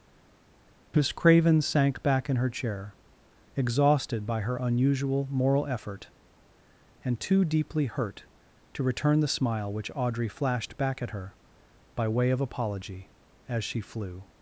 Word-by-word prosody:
Miss 145 -3 +4
Craven 165 -1 +6
sank 140 -2 +2
back 135 0 +1
in 135 - +2
her 130 +1 +1
chair, 105 -5 -6 0.6
exhausted 135 -3 +2
by 115 0 -2
her 125 +5 -2
unusual 135 +2 +1
moral 135 +1 +2
effort, 105 -7 -7 1.0
and 120 -2 -2
too 190 - +3
deeply 155 -3 0
hurt 115 - -5 0.5
to - - -3
return 150 +4 +2
the 150 - +2
smile 110 -7 -1
which 105 0 -6
Audrey 120 -4 -2
flashed 125 -2 -3
back 135 -2 -2
at 120 - -5
her, 100 -3 -9 0.6
by 115 - -1
way 125 +3 +2
of 130 +1 +1
apology, 100 -7 -5 0.4
as 115 -4 -2
she 115 - -3
flew. 100 -3 -9
125 Hz, 140 wpm, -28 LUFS, 110-140 Hz, 1.0 s, Craven